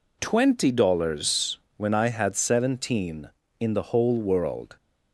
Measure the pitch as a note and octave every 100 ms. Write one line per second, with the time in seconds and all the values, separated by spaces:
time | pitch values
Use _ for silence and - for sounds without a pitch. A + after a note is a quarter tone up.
0 | _ _ - A3 C#4 B3 D3 A#2+ G2 F2
1 | E2 D2+ - - - - _ _ G#2 G#2+
2 | A#2 A2 G2 - - A#2+ C3 C3 - A#2
3 | F2+ D#2 C#2+ _ _ _ A2+ G2+ - A#2+
4 | A#2+ A#2+ G2+ F#2 D#2 A#1+ A#1+ - _ _
5 | _